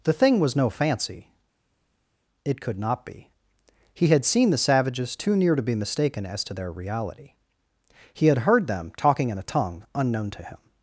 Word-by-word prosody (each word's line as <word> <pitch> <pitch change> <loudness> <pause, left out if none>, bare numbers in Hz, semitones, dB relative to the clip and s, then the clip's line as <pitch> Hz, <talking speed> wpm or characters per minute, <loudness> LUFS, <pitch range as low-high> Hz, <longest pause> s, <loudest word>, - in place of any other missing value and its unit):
The 160 - +3
thing 260 +6 +5
was 145 -7 +1
no 135 -4 +3
fancy. 145 +3 -3 1.1
It 135 -2 -3
could 115 -5 -6
not 110 +4 -3
be. - - -17 0.6
He 170 - +2
had 150 -6 +5
seen 240 -3 +4
the 155 - +2
savages 130 -1 +1
too 205 0 0
near 175 -5 +3
to 135 - 0
be 120 +1 -2
mistaken 105 +1 -2
as 100 +2 -5
to - - -10
their 95 -2 -8
reality. 100 +6 -8 0.8
He 155 - +2
had 145 -4 +6
heard 215 - +4
them 85 -5 -6
talking 145 -3 +2
in 100 -4 -6
a - - -10
tongue 90 0 -3
unknown 115 -7 -2
to 100 - -14
him. - - -16
125 Hz, 190 wpm, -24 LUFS, 105-150 Hz, 1.1 s, had